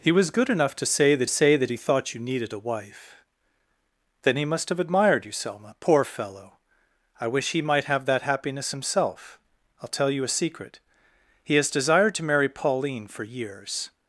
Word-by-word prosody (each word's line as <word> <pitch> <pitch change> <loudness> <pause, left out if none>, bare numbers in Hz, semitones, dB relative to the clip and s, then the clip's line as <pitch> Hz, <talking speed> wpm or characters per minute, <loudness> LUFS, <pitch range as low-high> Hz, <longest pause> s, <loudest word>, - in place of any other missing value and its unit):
He 160 - +4
was 185 -1 +4
good 245 +3 +1
enough 145 - +1
to - - -4
say 145 -1 +5
that 125 -4 0
say 150 -1 +5
that 130 -4 +1
he 120 - -4
thought 130 +3 -1
you - - -11
needed 120 -2 -5
a 110 - -8
wife." 105 -2 -10 1.0
"Then 135 0 +3
he 145 - 0
must 160 +2 -2
have 185 - -3
admired 185 - +3
you, 105 - -15
Selma. 105 0 -8
Poor 155 -6 +4
fellow! 100 -5 -11 0.6
I 115 - -4
wish 135 +3 -1
he 165 - 0
might 145 -2 +1
have 140 -2 -1
that 130 -2 +2
happiness 140 -1 -3
himself. 135 -1 -3 0.4
I'll - - -12
tell 140 -1 0
you 135 -1 -2
a 125 - -3
secret: 170 -3 -3 0.6
He 145 - 0
has 145 0 +4
desired 160 +10 +4
to 165 - -3
marry 145 -3 +3
Pauline 130 -6 -3
for 105 - -10
years. 110 -3 -7
140 Hz, 190 wpm, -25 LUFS, 120-150 Hz, 1.0 s, say